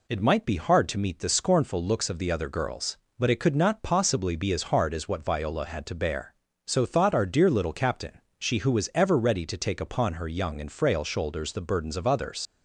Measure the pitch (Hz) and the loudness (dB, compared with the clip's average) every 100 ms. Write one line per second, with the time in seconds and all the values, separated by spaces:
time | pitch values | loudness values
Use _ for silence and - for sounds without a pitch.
0 | _ 107 113 220 - 87 - 175 104 104 | _ 0 2 2 0 -2 4 4 4 -2
1 | 98 82 92 - - 180 - 90 90 110 | -2 -2 -2 0 4 2 4 -2 0 -2
2 | - 85 90 82 76 82 - 57 - - | -2 -2 -2 0 -2 -2 -4 -4 -8 -8
3 | _ - 120 120 170 143 185 214 - 175 | _ -2 0 2 2 4 2 0 0 2
4 | 190 113 90 85 98 87 - 135 82 80 | 2 0 0 0 0 0 0 2 2 -2
5 | - 87 - 80 78 78 73 82 71 85 | -4 -4 -2 -2 -2 -4 -6 -8 -8 -4
6 | 85 69 - _ _ _ - 131 117 165 | -2 -2 -8 _ _ _ -4 0 2 2
7 | 202 156 95 123 185 113 82 73 127 - | 2 2 2 4 4 4 0 0 -2 -2
8 | - - _ _ - 110 127 117 95 156 | -10 -14 _ _ -4 0 2 0 0 0
9 | 190 151 117 95 80 92 - 90 - - | 2 4 2 0 -4 -4 -4 -4 -4 -2
10 | 110 80 82 85 90 73 73 - 151 85 | -2 -2 -6 -4 -4 -4 -10 -2 0 0
11 | 76 - 78 80 78 - 85 92 80 80 | -2 -2 -2 -4 -6 -6 -2 -2 -2 -2
12 | 101 135 - - - _ | 0 0 -2 -8 -12 _